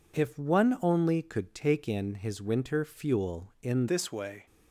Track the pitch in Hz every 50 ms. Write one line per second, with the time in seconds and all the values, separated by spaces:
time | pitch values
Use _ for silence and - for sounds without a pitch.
0 | _ _ - 160 151 131 - - 143 143 165 190 220 - 254 151 - 175 175 170
1 | 170 165 165 165 160 - - 110 95 - _ - - 147 147 147 - - 107 101
2 | 98 101 101 98 95 113 101 98 101 104 113 123 131 - 147 151 151 - - -
3 | - 147 127 104 95 90 85 82 90 98 _ _ - 123 123 127 123 113 180 175
4 | - - - 107 98 101 101 104 - _ _ _ _ _